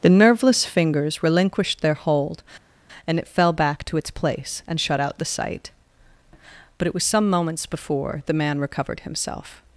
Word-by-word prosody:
The - - +7
nerveless 230 +6 +7
fingers 155 -3 0
relinquished 185 +4 +1
their 155 -1 +4
hold, 150 -1 -1 0.7
and 165 0 0
it - - -7
fell 175 -1 +3
back 150 -3 -1
to 160 - -3
its 155 - -5
place 140 -5 -4
and 165 -2 -3
shut 140 -2 0
out 140 +1 -3
the 160 - -4
sight. - - -5 1.1
But 175 - -1
it 175 - -2
was 175 - 0
some 215 -1 +3
moments 170 -3 -1
before 145 -2 -5
the 165 - -1
man 150 -2 -1
recovered 140 0 -5
himself. - - -7
160 Hz, 170 wpm, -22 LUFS, 150-175 Hz, 1.1 s, The